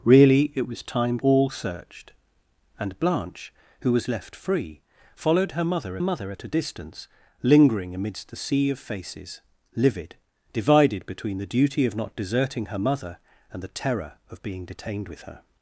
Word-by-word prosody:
Really 135 Hz, +3 st, +9 dB
it 130 Hz, -, -1 dB
was 120 Hz, -, -8 dB
time 120 Hz, 0 st, -1 dB
all 135 Hz, +1 st, +5 dB
searched! 95 Hz, -10 st, -9 dB, 0.7 s
And 100 Hz, -2 st, -6 dB
Blanche, 165 Hz, -, -2 dB, 0.3 s
who 125 Hz, -, +1 dB
was 120 Hz, -1 st, +1 dB
left 115 Hz, -7 st, -5 dB
free, 125 Hz, -, -4 dB, 0.3 s
followed 180 Hz, +5 st, +1 dB
her 170 Hz, +1 st, -1 dB
mother 170 Hz, 0 st, -3 dB
mother 175 Hz, -, -3 dB
at 100 Hz, -, -12 dB
a -, -, -10 dB
distance, 145 Hz, -, -5 dB, 0.4 s
lingering 125 Hz, -10 st, +6 dB
amidst 95 Hz, -1 st, -7 dB
the -, -, -12 dB
sea 140 Hz, 0 st, 0 dB
of 135 Hz, -, -5 dB
faces, 95 Hz, -6 st, -10 dB, 0.3 s
livid, 115 Hz, -10 st, 0 dB, 0.4 s
divided 145 Hz, -9 st, +4 dB
between 95 Hz, +1 st, -7 dB
the 100 Hz, +1 st, -6 dB
duty 135 Hz, +2 st, +2 dB
of 115 Hz, -4 st, -1 dB
not 110 Hz, -2 st, -6 dB
deserting 120 Hz, +2 st, -2 dB
her 100 Hz, -2 st, -7 dB
mother 130 Hz, -5 st, -2 dB, 0.3 s
and -, -, -9 dB
the -, -, -7 dB
terror -, -, -4 dB, 0.2 s
of -, -, -16 dB
being 95 Hz, -3 st, -8 dB
detained 105 Hz, 0 st, -8 dB
with 80 Hz, -, -14 dB
her. -, -, -17 dB
120 Hz, 165 wpm, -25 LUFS, 100-140 Hz, 0.7 s, Really